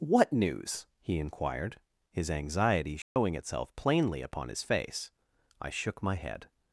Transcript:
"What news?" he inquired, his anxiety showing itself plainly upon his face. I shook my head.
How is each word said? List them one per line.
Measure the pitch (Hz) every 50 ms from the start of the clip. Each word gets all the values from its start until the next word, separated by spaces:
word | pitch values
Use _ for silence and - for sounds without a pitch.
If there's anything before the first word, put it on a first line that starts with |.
"What | 160 147 214 247 - - -
news?" | 117 104 82 65 50 50 - - - - _ _ _
he | _ - 92 80
inquired, | 76 73 - - 78 69 64 62 80 110 - - _ _ _ _ _ _
his | _ 95 82 78
anxiety | 80 76 71 73 78 92 107 117 104 85 71 73 76
showing | 78 - _ _ 131 113 92 82
itself | 69 - - - 62 62 - _
plainly | - - 139 151 170 160 110 76 65
upon | 64 - - 76 65
his | 60 53 -
face. | - - - 85 - - - - - - _ _ _ _ _ _ _ _ _ _
I | - 71
shook | - - - 110 - -
my | - 98 95
head. | 90 82 64 50 50 - _ _ _ _ _